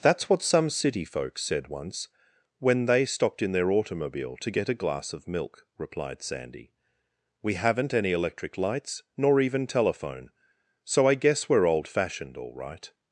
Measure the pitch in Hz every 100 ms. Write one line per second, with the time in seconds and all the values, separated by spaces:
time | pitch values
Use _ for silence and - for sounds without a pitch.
0 | - - - 190 - 170 160 - 147 113
1 | 78 - 65 - - 76 65 71 80 -
2 | - _ _ _ _ _ 127 123 123 123
3 | 135 - 113 - 101 92 90 101 107 87
4 | 73 67 64 64 117 104 101 120 85 71
5 | - 76 - 85 67 - _ - 78 -
6 | 69 64 - 65 62 62 60 _ _ _
7 | _ _ _ _ 107 92 113 113 139 120
8 | 98 87 87 - - - 92 135 - -
9 | _ - 139 139 131 135 131 127 104 -
10 | 73 65 62 _ _ _ _ _ - -
11 | 135 135 147 143 - 123 87 80 76 -
12 | 90 - 69 65 62 62 67 85 - _
13 | _